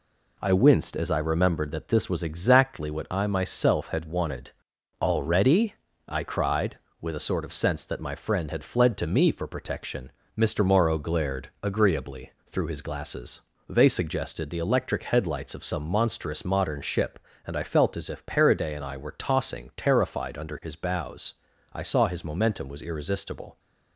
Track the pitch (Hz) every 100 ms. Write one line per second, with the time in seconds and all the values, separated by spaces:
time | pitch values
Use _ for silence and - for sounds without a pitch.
0 | _ _ _ _ 101 95 135 95 - -
1 | 82 78 78 80 90 80 76 78 - 113
2 | - 87 80 82 95 127 131 - 76 76
3 | 73 95 104 98 92 - 139 82 - 82
4 | 78 82 80 65 - _ _ _ _ _
5 | 90 82 69 87 117 180 220 _ _ _
6 | - 78 78 - 73 73 104 - _ _
7 | 82 76 - 87 78 - 104 80 - -
8 | 76 73 - 98 80 - - 120 123 104
9 | 80 101 170 - - 76 - 69 - 69
10 | 65 _ _ - 110 - 95 98 82 80
11 | 80 82 73 65 - _ 104 101 104 76
12 | 69 67 - _ _ - 80 71 - 73
13 | 73 65 - - _ _ - 101 135 -
14 | 80 82 71 - 76 82 85 127 - -
15 | - 123 90 71 71 82 - 82 76 98
16 | 117 - 80 76 90 95 87 73 - -
17 | - - _ _ - 78 78 156 127 92
18 | 80 76 - - 151 98 80 76 69 67
19 | 71 - - 131 - - - - 143 131
20 | 92 - 65 67 80 87 80 - 87 90
21 | 67 - - - _ _ _ - - 135
22 | 104 87 80 78 113 - 69 67 69 80
23 | 73 98 - 87 - - _ _ _